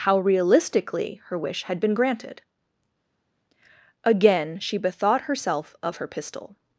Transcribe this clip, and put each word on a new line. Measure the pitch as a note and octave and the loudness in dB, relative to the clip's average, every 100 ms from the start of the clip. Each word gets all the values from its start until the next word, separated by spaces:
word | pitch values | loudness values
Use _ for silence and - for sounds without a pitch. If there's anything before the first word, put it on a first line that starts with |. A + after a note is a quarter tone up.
how | G3 G3 | 2 2
realistically | F#3+ F#3+ F3 C4+ - G3+ - F3 - G3 - | 4 2 4 4 4 -2 -2 -6 -6 -10 -10
her | F3 | -6
wish | D#3 F#3 | -6 -8
had | - F3+ | -6 -2
been | G#3+ | 0
granted. | G#3+ B3+ A3+ - - _ _ _ _ _ _ _ _ _ _ _ _ _ _ _ _ | 0 0 -2 -10 -18 _ _ _ _ _ _ _ _ _ _ _ _ _ _ _ _
Again | A#3 G#3 G#3+ F3+ D#3 E3+ | 2 6 6 6 -2 -8
she | - G3+ | -6 -4
bethought | F#3 - G3+ B3+ | -4 0 0 0
herself | - C#4 F#3+ D3+ - _ | 0 -4 -2 -4 -6 _
of | - - | -8 -6
her | - | -8
pistol. | - - - - G3+ _ | -8 -10 -14 -14 -20 _